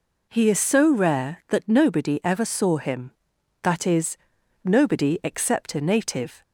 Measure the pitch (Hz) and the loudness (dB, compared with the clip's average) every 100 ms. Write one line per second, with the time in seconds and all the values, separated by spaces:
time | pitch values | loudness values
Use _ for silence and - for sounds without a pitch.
0 | _ _ _ 226 214 202 - 269 311 247 | _ _ _ 2 2 2 2 4 4 4
1 | 175 139 131 165 _ 202 - 226 311 170 | 2 0 -4 -10 _ -4 2 2 4 2
2 | 147 147 175 185 226 - 196 156 151 127 | -2 -2 -2 -2 -4 -2 0 0 -2 -8
3 | 123 _ _ _ _ _ 185 170 185 165 | -10 _ _ _ _ _ -4 -2 0 0
4 | 165 - _ _ _ _ 185 220 285 151 | -2 -10 _ _ _ _ 0 2 2 0
5 | 143 165 143 - - 175 - 151 151 220 | 0 -2 -6 -6 -4 -4 -4 -6 0 -2
6 | - 131 120 - _ | -2 -8 -10 -14 _